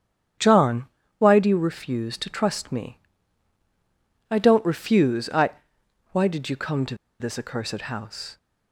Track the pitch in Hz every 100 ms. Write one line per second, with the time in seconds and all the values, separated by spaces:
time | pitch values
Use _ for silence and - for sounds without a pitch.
0 | _ _ _ _ 214 214 131 120 131 _
1 | _ _ 208 208 202 190 165 - - 120
2 | 113 - - - 208 - - 123 - -
3 | _ _ _ _ _ _ _ _ _ _
4 | _ _ _ 220 233 220 180 156 - 220
5 | 139 117 117 156 151 - _ _ _ _
6 | _ 185 196 160 135 156 - 147 131 120
7 | _ _ 120 - - 123 110 107 - 113
8 | 107 - - - _ _ _